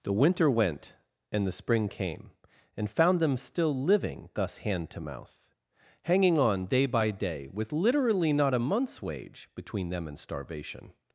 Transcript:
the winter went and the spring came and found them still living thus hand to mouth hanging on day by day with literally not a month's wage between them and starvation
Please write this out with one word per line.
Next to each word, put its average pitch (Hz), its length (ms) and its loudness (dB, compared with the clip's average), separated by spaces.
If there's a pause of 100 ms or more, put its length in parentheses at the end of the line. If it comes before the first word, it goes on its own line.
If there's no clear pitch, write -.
the 104 100 -2
winter 156 360 4
went 104 460 0 (360)
and 104 140 0
the 95 60 0
spring 110 360 0
came 90 440 -6 (440)
and 104 140 -2
found 175 300 4
them 147 180 2
still 156 380 -2
living 131 580 0
thus 98 240 -2
hand 90 340 -2
to - 80 -8
mouth 69 520 -10 (500)
hanging 180 360 4
on 101 280 2
day 131 200 2
by 113 240 2
day 82 420 -4
with 107 200 -4
literally 202 600 2
not 143 220 2
a 123 40 2
month's 190 440 -2
wage 69 520 -8
between 92 360 -4
them 87 180 -4
and 76 100 -10
starvation - 760 -10 (200)